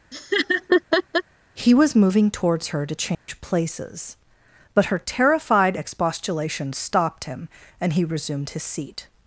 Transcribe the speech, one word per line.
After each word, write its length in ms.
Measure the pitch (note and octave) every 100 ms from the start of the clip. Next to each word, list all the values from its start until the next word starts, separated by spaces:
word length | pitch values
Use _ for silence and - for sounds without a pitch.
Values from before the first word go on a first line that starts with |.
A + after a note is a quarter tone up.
| _ - - G4 - F4+ - F4+ _ F4 - F4 - _ _ -
He 140 | A#3+
was 220 | B3 D4+
moving 340 | A3+ F#3+ G3 G#3+
towards 380 | - F3 E3 -
her 180 | D3+
to 100 | D3
change 460 | D#3 - E3 - -
places, 800 | - F3 E3 - - E3+ - - _ _ _ _ _
but 120 | - -
her 120 | F3+
terrified 800 | - - C4 D#4 - G#3+ F#3+
expostulation 1000 | F#3+ - - E3 - - D#3+ D#3 - C#3
stopped 520 | - - G3 E3 -
him 220 | - B2+ E3 - - _
and 140 | F3+
he 120 | D#3
resumed 440 | D#3+ D#3+ - C#3+ C#3+
his 140 | D#3
seat. 440 | - - C#3+ - - _